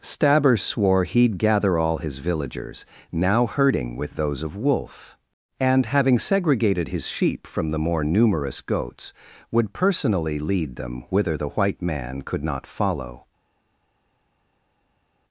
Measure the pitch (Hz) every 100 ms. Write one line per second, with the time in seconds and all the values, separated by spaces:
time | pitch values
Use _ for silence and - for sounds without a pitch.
0 | - - 143 147 139 117 - - 101 95
1 | 90 120 120 92 107 107 95 82 82 78
2 | 78 67 76 82 67 65 57 55 - -
3 | - 82 90 110 117 - 139 90 60 60
4 | 73 - 76 69 78 92 135 104 60 -
5 | - - _ _ _ _ 131 131 117 143
6 | 131 120 - 196 170 123 107 90 82 87
7 | - - 180 - - - 80 78 80 82
8 | 76 92 117 82 69 - - 101 62 -
9 | - _ - - - 113 110 - 190 185
10 | 131 95 80 76 78 98 73 62 62 62
11 | - 95 90 76 73 - 101 78 87 76
12 | 62 67 - 85 76 69 - - 101 80
13 | 62 60 _ _ _ _ _ _ _ _
14 | _ _ _ _ _ _ _ _ _ _
15 | _ _ _